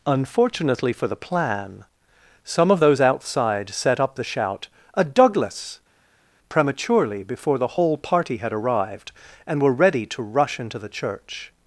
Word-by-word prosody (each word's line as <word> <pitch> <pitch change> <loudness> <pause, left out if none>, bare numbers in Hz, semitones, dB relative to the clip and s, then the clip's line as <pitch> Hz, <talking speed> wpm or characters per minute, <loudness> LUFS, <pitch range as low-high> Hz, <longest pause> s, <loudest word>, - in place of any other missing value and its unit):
Unfortunately 135 - +1
for - - -3
the - - -6
plan, 100 - -4 0.6
some 170 +3 +3
of 200 -4 +4
those 145 -3 +5
outside 110 -6 +1
set 125 +5 0
up 135 0 0
the - - -6
shout, - - -4 0.2
"A 190 - +3
Douglas!" 255 - +2 0.7
prematurely 145 - +1
before 130 +7 -2
the 125 +5 -3
whole 165 -4 +2
party 170 -9 -1
had 115 -1 -6
arrived 110 -2 -3 0.3
and 155 -3 -3
were 140 -2 +5
ready 150 - +3
to 125 - -7
rush 140 +5 0
into 120 -1 -9
the 105 -1 -12
church. - - -8
135 Hz, 150 wpm, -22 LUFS, 115-165 Hz, 0.7 s, those